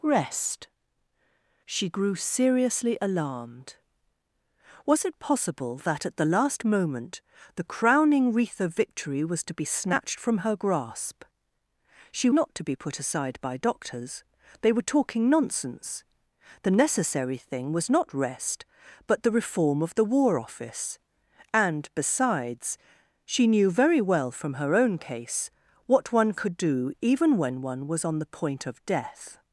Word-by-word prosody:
Rest! 300 -2 0 1.0
She 195 - -2
grew 195 +2 -1
seriously 255 +2 +2
alarmed. 135 -10 -5 1.1
Was 305 +5 +3
it 360 -5 -5
possible 165 - -2
that, 150 0 -3
at - - -11
the 155 - +2
last 225 - +2
moment, 170 - -1 0.3
the 175 - -7
crowning 265 +1 +5
wreath 230 -2 0
of 180 -4 -1
victory 150 -8 -2
was 165 0 -2
to - - -9
be 160 - -5
snatched 180 +4 -1
from 235 -3 0
her 220 +2 0
grasp? 180 - -3 0.9
She 250 - +2
not 315 +2 +3
to - - -7
be 140 - -3
put 140 +2 -8
aside 135 -3 -3
by 130 -1 -5
doctors; 125 - -5 0.4
they 225 - +6
were 240 +1 -1
talking 250 -5 +2
nonsense; 260 - 0 0.6
the 190 +1 +3
necessary 155 - +2
thing 130 +4 -7
was 170 +7 -1
not 325 - +2
rest, 130 -2 -3 0.4
but - - +1
the 235 -1 +2
reform 155 -9 +1
of 165 +4 -3
the 220 -1 +4
War 265 +1 +4
Office; - - -8 0.5
and, 180 -9 +2
besides, 145 - 0 0.5
she 250 - +3
knew 210 -3 +5
very 280 - +5
well 170 - +1
from 140 +2 -6
her 145 +4 -1
own 225 -5 +4
case 120 -5 -5 0.4
what 265 +1 +3
one 225 -2 +4
could 205 -3 -4
do 140 -7 -1
even 275 +4 +4
when 130 - -2
one 130 +1 -7
was 165 +2 -2
on 160 -1 -1
the 155 -1 -7
point 140 -5 -5
of - - -9
death. - - -5
180 Hz, 150 wpm, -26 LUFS, 140-235 Hz, 1.1 s, they